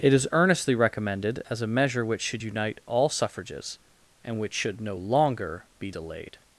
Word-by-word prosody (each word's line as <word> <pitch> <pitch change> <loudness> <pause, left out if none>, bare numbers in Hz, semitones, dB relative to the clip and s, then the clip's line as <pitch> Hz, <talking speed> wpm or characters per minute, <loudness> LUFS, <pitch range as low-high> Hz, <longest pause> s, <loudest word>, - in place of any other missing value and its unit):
It 140 -1 +6
is 135 0 +5
earnestly 170 -4 +5
recommended 105 -1 0
as 120 0 -4
a 115 - -2
measure 125 +1 +2
which 115 0 -2
should 120 -3 -3
unite 110 -1 -4
all - - +3
suffrages - - -5 0.4
and 115 -2 -6
which 105 -1 -5
should - - -2
no 105 -3 -6
longer 120 +7 0
be 100 - -8
delayed. 80 -3 -12
115 Hz, 175 wpm, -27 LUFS, 105-130 Hz, 0.4 s, It